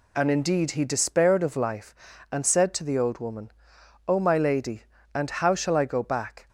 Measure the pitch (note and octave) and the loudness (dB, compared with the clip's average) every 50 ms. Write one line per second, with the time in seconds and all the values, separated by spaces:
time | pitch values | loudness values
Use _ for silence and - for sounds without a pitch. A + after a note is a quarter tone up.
0 | _ _ _ C#3 C#3+ C#3+ C#3+ C#3+ C#3 E3+ F#3 F3+ E3 D3 - D3 D3 B2+ C#3 - | _ _ _ 0 0 2 2 0 0 0 0 0 0 -2 -2 -4 -4 -2 -2 -4
1 | - - _ E3+ E3+ F3+ F#3+ F#3+ F3 D3+ - C#3 A#2+ A2+ A2 G#2 - - _ _ | -4 0 _ 4 4 4 4 2 0 -2 -2 -2 -2 -2 -4 -8 -12 -18 _ _
2 | - - - - - _ - C#3+ C#3 - - F3 F#3 F#3 F#3 - E3 C#3+ C#3 C3 | -20 -20 -20 -20 -12 _ -6 -4 -2 0 2 2 2 2 0 -8 -6 -2 0 0
3 | B2 A#2+ A#2 - A#2+ A2+ A2 G#2+ G#2 G#2+ _ _ _ _ - - - - - _ | 0 0 -2 -4 -8 -8 -8 -10 -12 -14 _ _ _ _ -20 -20 -20 -20 -20 _
4 | _ - F#3 F#3+ F#3 F3+ E3 D#3+ D3+ D3 C#3 C3+ B2+ B2+ A2+ G#2+ - _ _ _ | _ -2 0 2 2 2 2 4 2 2 2 0 -2 -4 -8 -8 -12 _ _ _
5 | _ _ _ C#3+ D3 C#3 - - E3+ F3 F#3+ F#3 - F#3 E3 D3+ C#3+ B2 - B2 | _ _ _ -4 -4 -4 -4 0 2 2 2 2 0 0 2 2 0 0 -2 -4
6 | A#2 - C3+ B2 G#2+ - - - - _ | -2 -2 -4 -4 -4 -8 -14 -20 -20 _